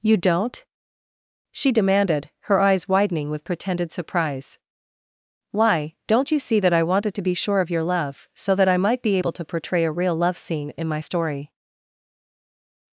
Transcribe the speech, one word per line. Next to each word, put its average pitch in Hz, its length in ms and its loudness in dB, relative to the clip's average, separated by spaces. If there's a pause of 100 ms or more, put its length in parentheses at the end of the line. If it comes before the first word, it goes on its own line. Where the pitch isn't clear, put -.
"You 214 140 4
don't?" 185 480 -2 (840)
she - 200 0
demanded, 190 600 0 (140)
her 202 140 2
eyes 190 300 2
widening 185 400 0
with 151 140 -6
pretended 175 480 -4
surprise. 156 680 -6 (920)
"Why, 190 420 4 (140)
don't 247 240 2
you 302 80 2
see 220 200 2
that 180 140 4
I 165 80 4
wanted 190 320 0
to - 80 -6
be 180 140 0
sure 202 260 0
of 165 80 -2
your 165 140 -2
love 160 500 -4
so - 220 0
that 190 140 4
I 185 80 2
might 214 260 0
be 196 160 2
able 170 160 -2
to 165 120 -8
portray 170 380 -2
a 160 80 0
real 175 240 -2
love 175 220 0
scene 147 400 -6
in 160 100 -6
my 156 140 -4
story?" 156 520 -4 (1500)